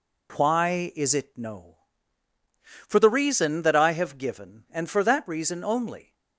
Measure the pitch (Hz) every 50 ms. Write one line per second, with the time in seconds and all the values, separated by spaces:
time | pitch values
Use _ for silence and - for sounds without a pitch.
0 | _ _ _ _ _ _ - - 143 147 160 170 170 175 180 175 175 175 - 156
1 | 147 131 - 143 - _ _ - 113 110 107 95 87 76 _ _ _ _ _ _
2 | _ _ _ _ _ _ _ _ _ _ _ _ _ - - - - _ - 208
3 | 220 214 214 277 285 285 262 - 170 147 151 170 160 160 151 151 156 165 160 160
4 | 180 147 143 131 135 123 107 - 101 90 101 110 _ _ - 165 165 - - 202
5 | 190 214 185 202 - - 165 160 160 147 175 175 180 196 220 247 240 185 107 82
6 | - _ _ _ _ _ _